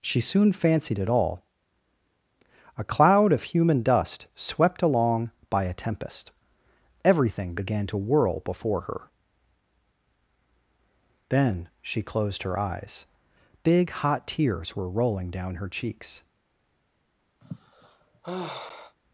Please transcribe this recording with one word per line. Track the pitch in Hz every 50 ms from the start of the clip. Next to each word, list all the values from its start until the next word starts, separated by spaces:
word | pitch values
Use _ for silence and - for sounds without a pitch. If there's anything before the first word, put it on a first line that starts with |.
She | - - - 127
soon | 113 - - 196 208 208
fancied | 190 - - 160 160 156 - - 110 101
it | 95 92
all | 120 120 90 80 82 87 _ _ _ _ _ _ _ _ _ _ _ _ _ _ _ _ _ _ _ _ _ _ _ _ _ - _
a | - 107
cloud | - - - 151 170 196 202 208 202
of | 151 117 -
human | - - 165 165 170 156 127 110
dust | 131 127 107 85 - - - - _ _
swept | - - - - - 156 180 - -
along | 185 160 135 117 117 117 117 113 113 113 _ _ _ _
by | 101 98 95
a | 90 90
tempest. | - - 117 110 - - - - - - - _ _ _ _ _ _ _ _ _ _ _ _ _ _ -
Everything | 180 190 160 131 110 - - 98 90 87
began | 92 98 95 107 104 101
to | 95 -
whirl | 101 101 107 139 151 123 95 82 -
before | - - 92 - - 113 104 87
her. | - - - - - _ _ _ _ _ _ _ _ _ _ _ _ _ _ _ _ _ _ _ _ _ _ _ _ _ _ _ _ _ _ _ _ _ _ _ _ _ _ _ _ _ _ _ _ _
Then | 127 135 139 120 95 87 85 - _ _
she | - - - 113
closed | 101 - - 113 107 101 95 -
her | - 95 90
eyes; | 95 104 95 87 - - - - - - _ _ _ _ _ _ _ _ _ _ _ _
big | 165 170 175 180 170
hot | - - - 143 147 127 -
tears | - - - 156 127 - 98 87 - -
were | 104 92 90
rolling | 92 110 123 123 104 95 90 87
down | 85 90 90 95 92
her | 82 98 92
cheeks. | - - - 113 - _ - - - - _ _ _ _ _ _ _ _ _ _ _ _ _ _ _ _ _ _ _ _ _ _ _ _ _ - - - _ _ _ _ _ _ _ _ _ _ _ _ _ 175 180 185 175 147 - - - - - - - - _ _ _ _